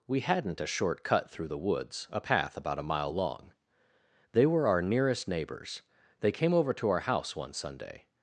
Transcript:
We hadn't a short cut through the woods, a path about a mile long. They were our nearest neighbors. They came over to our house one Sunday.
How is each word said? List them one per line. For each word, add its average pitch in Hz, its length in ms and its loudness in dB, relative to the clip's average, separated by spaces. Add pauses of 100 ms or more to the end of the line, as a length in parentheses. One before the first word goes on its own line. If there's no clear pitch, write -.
We 131 120 0
hadn't 127 420 -2
a 76 60 -2
short - 360 -2
cut - 260 2
through 82 180 -6
the 73 120 -6
woods, 71 520 -2
a 107 100 -4
path 90 380 0
about 71 220 -4
a 73 40 -6
mile 73 300 -2
long. 85 400 -4 (800)
They 123 140 6
were 160 200 2
our 90 140 6
nearest 120 480 0
neighbors. - 520 -6 (400)
They 107 100 4
came 170 220 0
over 151 200 2
to - 160 0
our 87 120 2
house 113 360 -2
one 71 160 -8
Sunday. 53 520 -10 (180)